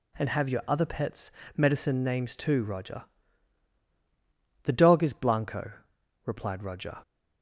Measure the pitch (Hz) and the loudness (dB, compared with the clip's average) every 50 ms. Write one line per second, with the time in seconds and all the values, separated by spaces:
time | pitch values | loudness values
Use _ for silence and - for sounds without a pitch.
0 | _ _ _ - 147 123 123 147 143 131 127 113 - - 147 147 165 - - - | _ _ _ -4 -2 0 0 -2 0 0 -2 -4 -2 -2 0 0 0 -2 -2 -4
1 | 151 - - - - - - - - - - - 143 143 147 143 - 147 135 127 | -4 -4 -4 -10 -12 -12 -14 -18 -20 -8 0 2 4 4 4 2 0 0 0 0
2 | 127 131 127 127 127 117 - - - 156 147 131 107 104 98 95 95 - - 110 | 0 0 -2 -2 -4 -4 -6 -6 -2 0 2 2 0 -2 -6 -8 -8 -10 -12 -12
3 | - _ _ _ _ _ _ _ _ _ _ _ _ _ _ _ _ _ _ _ | -12 _ _ _ _ _ _ _ _ _ _ _ _ _ _ _ _ _ _ _
4 | _ _ _ _ _ _ _ _ _ _ _ _ _ - 127 - 170 170 175 156 | _ _ _ _ _ _ _ _ _ _ _ _ _ -4 4 6 8 8 8 6
5 | 170 147 117 - - 123 113 110 110 104 - 98 - - 101 - _ _ _ _ | 4 -2 -2 -2 0 0 2 0 -2 -6 -8 -8 -10 -10 -14 -18 _ _ _ _
6 | _ _ _ _ _ - 107 - - 104 95 95 101 98 92 87 - 85 78 - | _ _ _ _ _ -8 -8 -6 -6 -6 -6 -6 -8 -10 -10 -8 -10 -12 -12 -14
7 | - _ _ _ _ _ _ _ | -18 _ _ _ _ _ _ _